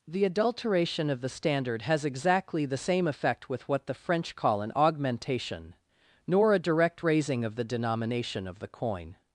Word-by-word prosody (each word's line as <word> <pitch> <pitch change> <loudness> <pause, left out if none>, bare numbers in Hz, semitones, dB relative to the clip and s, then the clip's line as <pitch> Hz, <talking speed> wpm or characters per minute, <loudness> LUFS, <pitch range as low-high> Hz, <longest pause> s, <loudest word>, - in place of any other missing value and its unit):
The 190 +5 +1
adulteration 185 -6 +1
of 130 -3 -3
the 130 - -3
standard 130 -6 -2
has 155 -1 +1
exactly 165 +3 +1
the 135 -1 -3
same 180 +6 +1
effect 125 -4 -1
with 125 -2 -6
what 140 -1 -1
the 135 - -4
French 170 +1 -2
call 105 - +1
an 105 +2 -5
augmentation, 130 - 0 0.5
nor 205 +5 +6
a 195 - +5
direct 170 0 +2
raising 150 -7 +2
of 110 0 -6
the 120 - -2
denomination 115 -2 -3
of 90 -1 -12
the - - -9
coin. 95 -8 -6
140 Hz, 175 wpm, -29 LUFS, 120-170 Hz, 0.5 s, nor